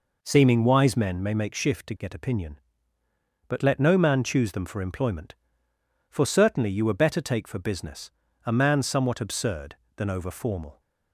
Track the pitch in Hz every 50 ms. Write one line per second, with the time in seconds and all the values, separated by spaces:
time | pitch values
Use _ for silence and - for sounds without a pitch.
0 | _ _ _ _ _ - - 147 139 127 120 117 113 120 131 135 139 135 - 123
1 | 104 95 90 87 95 104 107 107 107 107 - - - 156 113 - - - 113 -
2 | - 92 - 90 - 135 123 104 85 78 76 _ _ _ _ _ _ _ _ _
3 | _ _ _ _ _ _ _ _ _ _ - - - 135 135 - 135 156 190 190
4 | 170 151 139 131 120 - - 139 120 98 - 107 90 - - 104 92 92 - -
5 | 135 120 95 78 76 - - _ _ _ _ _ _ _ _ _ _ _ _ _
6 | _ _ - - 143 - - 185 208 220 - - 117 104 95 104 110 110 104 -
7 | 151 156 - 170 143 - 127 110 - - - 98 90 110 98 90 - 76 69 -
8 | - - _ _ _ _ _ _ _ 123 113 123 139 143 147 143 127 - - 139
9 | 131 123 117 - 113 98 - - - 120 92 76 71 71 - _ _ _ _ -
10 | 107 101 92 92 85 90 - - - 120 101 87 78 71 - _ _ _ _ _
11 | _ _